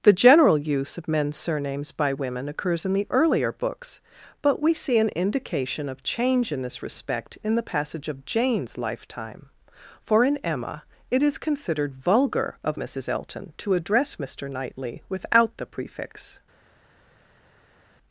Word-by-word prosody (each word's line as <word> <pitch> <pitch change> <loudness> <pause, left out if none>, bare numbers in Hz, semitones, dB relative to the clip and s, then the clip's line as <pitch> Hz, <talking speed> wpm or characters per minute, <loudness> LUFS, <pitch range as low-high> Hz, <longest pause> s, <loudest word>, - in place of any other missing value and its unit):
The 210 - +10
general 250 - +9
use 145 -1 -2
of 170 - -9
men's 150 -1 0
surnames 145 -2 -3
by 145 -3 0
women 135 0 -4
occurs 170 +3 -2
in 190 - +1
the 200 +1 +1
earlier 315 +6 +3
books, - - -6 0.4
but 290 0 +2
we 320 +2 +5
see 270 -7 +2
an 220 -1 +3
indication 165 - -2
of 130 +1 -11
change 245 -6 +1
in 130 - -4
this 125 - -7
respect - - -4
in 220 +1 +1
the 235 - +2
passage 150 -5 -4
of 135 -3 -6
Jane's 235 - 0
lifetime, - - -7 0.6
for 220 +2 +5
in 285 +3 +2
Emma - - -5 0.3
it 255 +2 +3
is 290 -1 +3
considered 160 - -2
vulgar 225 - +2
of - - -2
Missus - - -6
Elton - - -5
to 200 - -1
address 215 - +1
Mister 140 0 -6
Knightley 130 -2 -7
without 230 +4 +3
the - - -6
prefix. - - -9
180 Hz, 150 wpm, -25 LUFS, -, 0.6 s, The